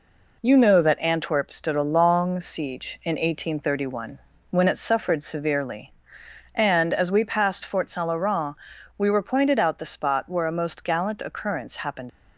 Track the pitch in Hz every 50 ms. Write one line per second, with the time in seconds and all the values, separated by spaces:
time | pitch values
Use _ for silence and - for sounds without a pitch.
0 | _ _ _ _ _ _ _ _ - 240 277 269 247 208 196 175 151 156 147 -
1 | - 165 165 165 - - 160 143 135 - - - - 165 143 147 147 147 156 165
2 | 170 170 175 175 175 180 180 180 175 - - - 151 135 127 - - - - -
3 | - 170 160 - 160 165 156 - - 170 156 147 - 151 143 135 135 131 127 117
4 | 113 110 139 - _ _ _ _ _ _ - 180 180 185 147 - - - 220 220
5 | - - 170 147 - - - 151 147 156 147 143 139 123 107 107 - - _ _
6 | _ _ - - - - - - - - _ - 220 202 180 165 165 170 - -
7 | 180 175 196 208 226 208 - 214 208 196 180 - - - - 190 165 - - 180
8 | 170 165 165 165 180 208 208 175 151 143 151 - - - - - - - _ -
9 | 202 202 202 208 196 - - 269 277 277 277 226 180 160 156 - 165 - - -
10 | - 139 135 135 - - 180 175 165 160 165 170 170 165 - - _ - 165 165
11 | 180 208 220 214 - - - - - 214 214 190 113 - - - - 147 - -
12 | 127 123 _ _ _ _ _